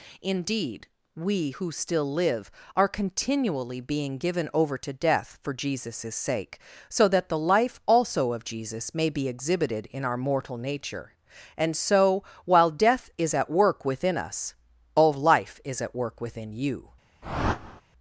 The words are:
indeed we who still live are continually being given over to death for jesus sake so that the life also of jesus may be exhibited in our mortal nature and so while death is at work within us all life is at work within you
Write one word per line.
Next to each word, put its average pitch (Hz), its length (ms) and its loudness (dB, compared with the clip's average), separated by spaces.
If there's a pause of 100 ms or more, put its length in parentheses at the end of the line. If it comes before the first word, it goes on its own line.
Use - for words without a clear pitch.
(200)
indeed 185 640 -4 (280)
we 170 360 -2
who 165 220 -6
still 147 400 -2
live 143 400 0 (240)
are 190 140 4
continually 175 920 -2
being 139 360 -4
given 175 360 -2
over 147 240 2
to 139 160 -8
death 143 480 0
for 143 120 -6
jesus 123 640 -6
sake - 440 -4 (300)
so 214 180 4
that 185 220 2
the 160 100 0
life 196 480 2
also 185 460 4
of 117 100 -6
jesus 113 500 -8
may 160 160 0
be 143 180 -2
exhibited 127 600 -2
in 135 160 -8
our 123 140 -2
mortal 131 400 -2
nature 120 560 -8 (440)
and 160 200 0
so 190 460 4 (220)
while 170 260 6
death 214 460 2
is 160 160 0
at 143 160 0
work 180 360 2
within 156 320 0
us - 380 -8 (400)
all 156 180 6
life 139 500 2
is 135 180 -6
at 113 140 -6
work 120 240 -6
within 113 340 -10
you 127 380 -4 (1120)